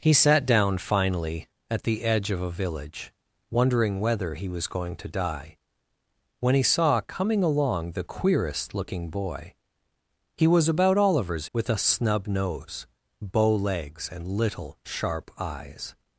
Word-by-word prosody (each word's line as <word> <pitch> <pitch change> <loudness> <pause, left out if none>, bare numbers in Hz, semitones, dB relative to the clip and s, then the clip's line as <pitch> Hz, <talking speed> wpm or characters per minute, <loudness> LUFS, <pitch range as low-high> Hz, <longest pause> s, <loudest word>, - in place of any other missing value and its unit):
He 155 -1 +5
sat 150 -1 +7
down 100 -6 +3
finally 90 -5 -1 0.2
at - - -3
the 110 0 -2
edge 110 -2 +1
of 90 -3 -2
a 90 - -3
village, 80 -4 -7 0.4
wondering 120 -4 +2
whether 105 -6 -1
he 95 +5 -7
was 90 -1 -3
going 90 -1 -5
to - - -11
die, 80 -5 -5 0.8
when 125 +2 +2
he 135 - +3
saw 155 +1 +4
coming 200 +1 -1
along 140 - 0
the 90 +2 -5
queerest 105 - -1
looking 85 -3 -6
boy. 95 +1 -7 0.8
He 160 - +4
was 165 -1 +5
about 185 +4 +3
Oliver's 105 - +1
with 115 +1 -2
a 115 - +1
snub 105 -1 +5
nose, 95 -9 -4 0.4
bow 110 +2 +2
legs 85 -7 -4
and 90 0 -10
little 105 +3 -3
sharp 80 -1 -5
eyes. - - -8
100 Hz, 150 wpm, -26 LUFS, 85-125 Hz, 0.8 s, sat